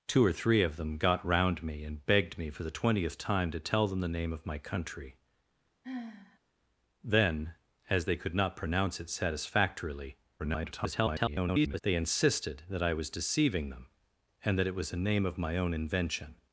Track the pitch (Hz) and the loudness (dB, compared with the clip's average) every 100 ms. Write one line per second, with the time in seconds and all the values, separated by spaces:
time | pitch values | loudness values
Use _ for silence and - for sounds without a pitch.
0 | - 135 104 80 110 113 87 76 80 78 | 4 6 6 4 4 6 4 2 -4 2
1 | 95 90 87 87 92 87 80 76 76 76 | 2 4 4 4 4 2 -4 -6 -8 -6
2 | - 101 92 - 78 - 80 - 117 104 | 4 4 4 -4 -6 -4 -6 0 2 2
3 | 82 - - 98 87 82 - 110 104 95 | 0 -4 0 0 0 -2 0 2 2 0
4 | 87 85 82 80 - 76 - 95 82 - | -2 -2 -2 -4 -6 -8 -4 -6 -6 -10
5 | 67 - _ _ _ _ _ _ 254 254 | -14 -16 _ _ _ _ _ _ -12 -10
6 | 226 202 196 _ _ _ _ _ _ _ | -10 -14 -20 _ _ _ _ _ _ _
7 | 123 104 98 78 80 - _ _ - 95 | 0 2 4 0 -6 -10 _ _ -2 0
8 | 82 85 92 87 95 - - 87 98 - | 2 -2 0 0 -2 -2 -2 0 0 -4
9 | 85 - 90 78 - 107 92 - 82 71 | -10 -4 -2 -4 -2 2 2 0 -8 -6
10 | 69 - _ _ 76 82 85 - 104 - | -10 -14 _ _ -2 -2 -4 -4 -4 0
11 | 110 80 - 80 90 113 151 98 104 85 | 0 0 -2 0 0 2 0 -2 0 0
12 | 80 - 151 - - 69 85 92 85 80 | 0 2 2 0 -6 -10 -8 -2 0 0
13 | 78 - - - 147 90 71 67 - _ | -4 -6 -4 0 2 0 -4 -10 -16 _
14 | _ _ _ _ 110 95 92 92 82 87 | _ _ _ _ 0 0 0 -2 -4 -2
15 | 98 104 95 82 80 87 90 80 80 92 | 0 0 0 -2 -2 0 0 -2 -2 -2
16 | 87 - 76 - _ | -2 -4 -10 -18 _